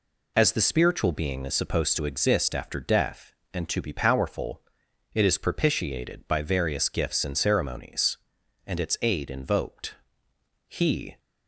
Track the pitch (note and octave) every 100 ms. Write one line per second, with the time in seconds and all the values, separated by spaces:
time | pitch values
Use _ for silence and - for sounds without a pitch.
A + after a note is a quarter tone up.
0 | _ _ _ - A2 - - - F3 F3
1 | F#2+ D#2+ D2+ C2+ C2+ - F2 E2 D#2 -
2 | A2 - - G2 - C#2 - C#2+ C2+ G#2+
3 | C2 - - _ _ F2+ E2 - D2+ -
4 | A2 B2+ E2+ - A#1 - _ _ _ _
5 | _ A2 G2+ - F#2 - D3+ - D#2 B1+
6 | B1 G1+ _ D2+ D2+ F#2 E2+ C#2+ - -
7 | D2 - C#2+ C#2 G#2 G#2 C#2+ A#1+ - -
8 | - - _ _ _ _ - F2 D#2+ -
9 | A#2+ E2+ C2+ C2+ C2+ G2+ A#1+ _ - -
10 | _ _ _ _ _ _ _ - E3+ E2
11 | G1+ - _ _